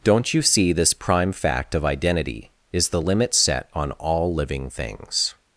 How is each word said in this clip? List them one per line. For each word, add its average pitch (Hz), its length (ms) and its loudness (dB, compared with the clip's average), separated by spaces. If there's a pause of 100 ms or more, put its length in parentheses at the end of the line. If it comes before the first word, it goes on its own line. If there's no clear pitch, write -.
Don't 113 300 4
you 160 80 2
see 92 320 2
this 82 200 2
prime 90 380 0
fact 67 440 -2
of 76 100 0
identity 71 640 -2 (220)
is 90 160 0
the 85 120 0
limit 95 340 0
set - 400 0
on 73 200 -4
all 82 400 -2
living 67 360 -4
things?" - 680 -6 (220)